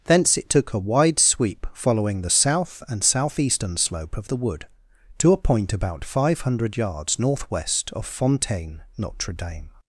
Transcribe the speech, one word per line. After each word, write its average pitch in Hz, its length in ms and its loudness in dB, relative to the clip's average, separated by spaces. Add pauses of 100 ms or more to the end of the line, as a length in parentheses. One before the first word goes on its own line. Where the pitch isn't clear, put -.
Thence 170 320 4
it - 120 -8
took - 240 2
a 110 60 0
wide 135 400 2
sweep, - 540 2
following 104 480 0
the 90 80 -4
south 165 580 0
and 107 160 -4
southeastern 127 760 0
slope 80 400 -4
of 104 120 -8
the 135 80 -4
wood, 120 300 -4 (520)
to 170 160 6
a 185 40 4
point 110 360 2
about 90 300 -4
five 151 380 0
hundred 117 360 -2
yards 85 420 -4
northwest - 720 -2
of - 140 -8
Fontaine 101 760 -2 (160)
Notre - 380 -6
Dame. 80 360 -10 (160)